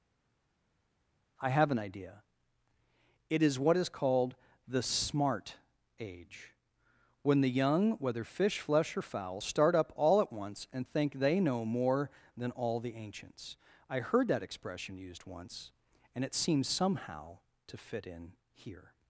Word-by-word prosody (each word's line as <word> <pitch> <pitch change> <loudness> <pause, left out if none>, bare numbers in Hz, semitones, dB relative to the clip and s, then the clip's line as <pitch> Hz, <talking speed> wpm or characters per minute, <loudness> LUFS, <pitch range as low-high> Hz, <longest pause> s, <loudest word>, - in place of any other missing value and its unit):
I 135 - -1
have 150 +3 +4
an 125 - +1
idea 100 -1 -12 1.1
it 160 0 +2
is 140 -4 +4
what 165 +5 +5
is 180 -2 0
called 130 -2 +1 0.3
the 130 +1 -1
"smart 140 +2 0 0.4
age," 90 -6 -14 0.7
when 140 0 +5
the 135 - +4
young, 145 - +3
whether 125 - -4
fish, 190 - -1
flesh, 150 +2 +1
or 195 - -2
fowl, 95 - -8
start 155 +9 +3
up 160 -1 +3
all 155 +8 +6
at 190 - -2
once, 100 -2 -9
and 130 -1 -6
think 145 -3 -1
they 140 +7 +2
know 125 - +1
more 130 +4 0 0.3
than 120 +1 -4
all 120 -2 -3
the 120 -1 -8
ancients." 110 -3 -13 0.3
I - - -3
heard - - +2
that - - +1
expression 90 +1 -10
used 90 -2 -15
once, 90 -1 -13 0.4
and 130 +2 -3
it - - -9
seems 145 -7 +2
somehow 85 - -2 0.3
to - - -14
fit - - -10
in 85 0 -14 0.2
here. - - -18
130 Hz, 150 wpm, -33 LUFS, 105-150 Hz, 1.1 s, all